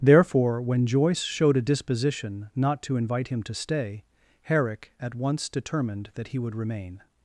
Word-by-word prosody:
Therefore 135 -5 +7
when 125 0 +2
Joyce 145 +8 +3
showed 145 -4 +3
a - - +4
disposition 120 -6 -1
not 135 +1 +1
to 135 - -2
invite 120 +2 -2
him 120 -3 -4
to 115 - -8
stay, 110 -5 -4 0.4
Herrick 125 -9 0
at 120 -1 -7
once 135 +5 -2
determined 120 -8 -4
that 115 -3 -8
he 135 - -5
would 120 -3 -4
remain. 105 -5 -7
125 Hz, 165 wpm, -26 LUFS, 115-140 Hz, 0.4 s, Therefore